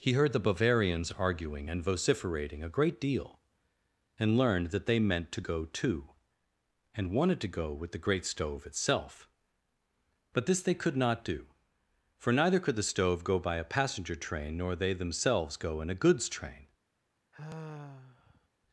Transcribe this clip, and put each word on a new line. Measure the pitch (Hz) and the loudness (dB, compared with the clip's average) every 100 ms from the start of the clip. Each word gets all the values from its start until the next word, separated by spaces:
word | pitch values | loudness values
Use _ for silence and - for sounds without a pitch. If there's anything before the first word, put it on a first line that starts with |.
He | 135 | 2
heard | 127 147 | 4 4
the | 120 101 | 4 2
Bavarians | 90 117 120 98 85 85 | 4 4 6 4 2 -2
arguing | - 92 85 80 73 73 | 0 0 0 -6 -6 -4
and | 87 | -2
vociferating | 87 92 - 135 95 80 76 73 | 0 0 2 2 0 -4 -4 -6
a | 82 | -4
great | - 156 175 | 0 0 0
deal, | 139 120 - - _ _ _ _ _ _ _ _ | -2 -2 -4 -16 _ _ _ _ _ _ _ _
and | 110 117 | 2 4
learned | 127 92 87 | 4 4 0
that | 95 101 | -2 2
they | 117 | 2
meant | 107 87 85 | 4 2 -2
to | - | -8
go | 92 82 80 | -4 -4 -4
too | - 139 80 69 _ _ _ _ _ _ _ _ | -2 -2 -2 -6 _ _ _ _ _ _ _ _
and | - 92 | -6 -2
wanted | 107 180 180 | 2 2 0
to | 101 | -4
go | 87 78 | -4 -4
with | 73 85 | -6 -8
the | - | -4
great | 104 95 | 0 0
stove | - - 78 71 - | -2 -4 -4 -4 -10
itself. | - - 123 78 - - _ _ _ _ _ _ _ _ _ _ | -4 0 0 -2 -18 -20 _ _ _ _ _ _ _ _ _ _
But | 127 120 | -2 2
this | 185 | 0
they | - | 0
could | 175 170 135 | 0 0 2
not | 123 117 | 2 0
do, | - 73 - _ _ _ _ _ _ _ | -4 -6 -8 _ _ _ _ _ _ _
for | - | 2
neither | 123 175 185 | 4 4 4
could | 165 | 2
the | 107 98 | 0 0
stove | - 92 87 | 2 2 2
go | 85 95 | 2 0
by | 87 | 2
a | 85 82 | -2 -2
passenger | 139 135 - 87 | 0 0 -2 -6
train | 82 - 82 73 82 | -8 -6 -6 -4 -4
nor | 90 | -4
they | 85 95 | -2 -2
themselves | 90 87 - 135 107 78 | -2 -4 0 2 2 0
go | - 85 78 | -6 -6 -4
in | 80 | -4
a | |
goods | 95 170 147 - | 2 4 4 0
train. | - - - - _ _ _ _ _ _ - 151 160 156 151 147 135 131 123 _ _ _ _ _ | -8 -10 -12 -20 _ _ _ _ _ _ -18 -14 -12 -12 -14 -16 -18 -20 _ _ _ _ _ _